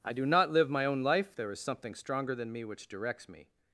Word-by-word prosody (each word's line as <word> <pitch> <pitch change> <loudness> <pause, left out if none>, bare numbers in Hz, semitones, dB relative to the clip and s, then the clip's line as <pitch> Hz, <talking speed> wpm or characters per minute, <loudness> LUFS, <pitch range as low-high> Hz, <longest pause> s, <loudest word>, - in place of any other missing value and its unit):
I 115 - -5
do 130 +2 -2
not 180 +6 +6
live 160 -1 +5
my 140 -1 +1
own 135 -1 0
life, 195 +8 +2
there 100 - -5
is - - -9
something - - -6
stronger 135 -1 -3
than 120 -2 -7
me 115 0 -7
which 105 -2 -12
directs - - -6
me. - - -20
135 Hz, 255 wpm, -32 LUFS, 115-155 Hz, -, not